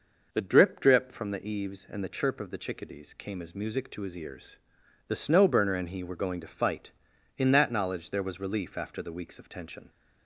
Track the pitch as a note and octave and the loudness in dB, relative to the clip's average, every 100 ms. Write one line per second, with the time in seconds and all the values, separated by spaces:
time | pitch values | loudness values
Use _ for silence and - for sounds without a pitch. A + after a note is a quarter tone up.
0 | _ _ _ - F#2+ B2+ G3 - C#3 B2+ | _ _ _ -4 6 8 8 6 6 6
1 | - - G#2 G2+ G#2+ G#2 G2 G2 - G2+ | 4 -8 -6 -4 -4 -4 -4 -8 -10 -6
2 | F#2+ - C#3 - G2 F#2 - - D#2 D2 | -6 -2 -2 -2 -8 -8 -8 -8 -10 -12
3 | D2 - - F#2+ D#2+ F#2+ G#2+ A#2+ B2+ - | -16 -14 -10 -8 -8 -6 -4 -4 -6 -8
4 | G2 F2 D2+ C2 - - _ _ _ _ | -6 -6 -10 -10 -16 -20 _ _ _ _
5 | _ G#2+ - E3 F#3+ B2 G2+ F#2 F2 F#2+ | _ -2 4 6 6 6 2 0 -2 -6
6 | F2+ F2+ F#2+ F2+ D#2+ - A2 D#2 - _ | -6 -4 -2 -2 -8 0 0 0 -10 _
7 | _ _ _ - C3 C#3 C3+ A2+ F#2 F2+ | _ _ _ 0 4 4 4 0 0 -4
8 | - G2+ F#2+ F2 F#2+ G#2+ E2+ - D#2+ - | -4 -4 -4 -4 -2 -2 -2 -6 -6 -6
9 | E2+ E2 F2 - - F#2 D#2+ - - _ | -6 -8 -8 -12 -12 -12 -10 -14 -18 _
10 | _ _ | _ _